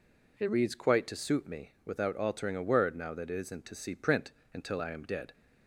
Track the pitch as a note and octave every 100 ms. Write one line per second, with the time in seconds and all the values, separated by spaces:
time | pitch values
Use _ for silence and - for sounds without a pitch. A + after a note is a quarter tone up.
0 | _ _ _ _ - A#2+ A#2+ - - A#2
1 | - G#2 - D3 - D#2+ C#2 _ - F#2+
2 | G2+ - G#2+ - G2+ F#2+ F2+ B2+ F#2 E2
3 | E2 E2 E2+ F2+ F#2 F2 - G2+ - F2+
4 | - C#3+ - _ _ F#2 - F#2 E2 D#2+
5 | D2+ F#2 B1 - _ _